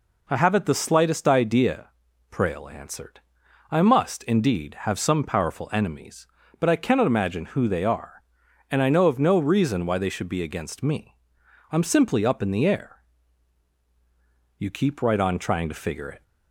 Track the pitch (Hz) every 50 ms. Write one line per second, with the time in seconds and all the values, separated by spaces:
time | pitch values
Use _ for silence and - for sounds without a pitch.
0 | _ _ _ _ _ _ 135 117 165 185 190 202 - - 139 - - - 156 160
1 | 165 160 156 - - 151 135 131 120 110 113 123 127 98 76 - - _ _ _
2 | _ _ _ _ _ _ - - 101 82 73 71 71 69 73 73 69 71 - -
3 | - - _ - _ _ _ _ _ _ _ _ _ _ 156 160 175 214 262 202
4 | - - - - - - 113 113 107 139 120 85 73 71 - - - 110 101 -
5 | - - 156 156 131 - - 104 90 80 - - 82 - - 107 107 87 76 69
6 | 69 71 - - - _ _ _ _ _ _ _ 165 165 165 165 - - 254 269
7 | 233 160 120 110 98 90 87 87 80 - - 143 123 110 95 85 92 110 117 76
8 | - - - - _ _ _ _ _ _ _ _ _ _ 143 135 135 131 147 175
9 | 185 170 127 127 143 165 196 185 147 139 185 208 185 131 101 87 87 87 90 92
10 | 98 92 - - 98 87 92 90 85 78 82 87 78 71 - - - 143 151 -
11 | - - _ _ _ _ _ _ _ _ _ _ _ _ - 160 170 - - 311
12 | 269 - - 110 101 120 - - 104 98 95 104 135 190 208 - - - - _
13 | _ _ _ _ _ _ _ _ _ _ _ _ _ _ _ _ _ _ _ _
14 | _ _ _ _ _ _ _ _ _ _ _ _ 101 101 - - 135 139 143 -
15 | 127 117 110 101 98 92 90 90 - - 101 98 85 78 78 - - 85 76 73
16 | 71 69 69 - _ _ _ _ _ _